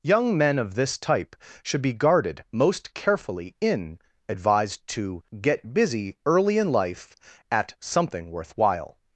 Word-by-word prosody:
Young 215 +7 +4
men 145 -2 +4
of 110 -7 -2
this 130 +5 0
type - - -1 0.3
should 150 - -2
be 135 -1 0
guarded 110 - +3
most - - +1
carefully 90 - -2
in 85 - -1 0.3
advised 105 +1 0
to 95 -6 -6 0.2
"get 120 -3 0
busy" 110 - 0
early 190 +7 +4
in 210 -7 +2
life 90 -7 -2 0.4
at - - 0
something 90 - -2
worth 85 - -11
while. - - +1
125 Hz, 145 wpm, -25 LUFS, -, 0.4 s, Young